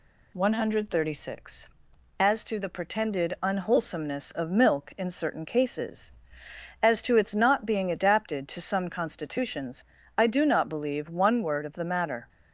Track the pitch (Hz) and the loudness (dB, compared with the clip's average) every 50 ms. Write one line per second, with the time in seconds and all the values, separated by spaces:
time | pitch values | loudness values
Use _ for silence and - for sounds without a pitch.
0 | _ _ _ _ _ _ _ 180 185 208 220 226 220 220 214 214 214 - - 165 | _ _ _ _ _ _ _ 0 0 2 2 2 0 0 0 -2 -2 0 0 0
1 | 156 156 147 - - - 117 - - - - - - - _ _ - _ - _ | 0 0 -4 -6 -6 -8 -8 -10 -8 -6 -6 -6 -6 -8 _ _ -20 _ -20 _
2 | _ _ _ - 190 202 214 220 - - 226 208 190 180 - - 170 _ - 220 | _ _ _ 2 4 4 4 2 -2 -4 -4 -6 -6 -6 -6 -8 -8 _ -4 -2
3 | 220 220 202 185 170 165 - - - 190 196 196 180 208 240 240 226 - - 165 | -2 0 0 0 0 -2 -2 -4 -2 -2 -2 -2 0 2 2 4 4 2 0 -2
4 | 156 147 143 143 - - - 165 165 160 180 214 262 220 147 143 _ - - - | -4 -4 -4 -2 -2 -2 -2 -2 -4 0 2 4 4 4 4 2 _ -10 -10 -8
5 | 185 185 - - 170 156 - 160 160 - - 240 262 247 - 165 127 - - - | -4 -2 -2 -2 -2 -4 -4 -6 -10 -2 0 0 2 2 0 -4 -4 -6 -4 -6
6 | - - - - - _ - - - - - - - - - _ - 226 226 208 | -6 -6 -6 -14 -20 _ -20 -20 -20 -20 -18 -18 -18 -20 -4 _ 2 4 4 4
7 | - - 240 226 208 - 214 214 226 254 285 - 208 214 220 196 190 180 170 - | 2 4 4 4 4 4 2 4 4 4 4 2 0 -2 -2 0 0 -2 -2 2
8 | 190 196 208 214 214 - 156 139 139 - - 175 - - 208 185 180 175 - 180 | 4 4 4 4 2 -2 -6 -6 -6 -6 -4 -2 0 0 0 0 -2 -4 -4 -6
9 | 170 156 - - 156 - - 254 254 233 - 147 139 - 165 - - _ _ _ | -4 -4 -4 -6 -6 -6 -4 -4 -4 -2 -4 -6 -8 -6 -8 -10 -12 _ _ _
10 | _ - _ - 226 233 214 269 311 294 233 170 139 - 156 151 147 147 143 147 | _ -6 _ 2 2 4 4 2 4 4 4 2 2 0 -4 -4 -4 -4 -4 -4
11 | 147 160 165 175 190 208 240 240 202 156 147 147 151 147 - 175 170 170 180 180 | -6 -6 -2 2 2 2 2 2 0 -2 -2 -4 -4 -6 -6 -6 -4 -2 -2 -2
12 | 175 151 131 117 120 _ _ _ _ _ | -2 -2 -4 -8 -8 _ _ _ _ _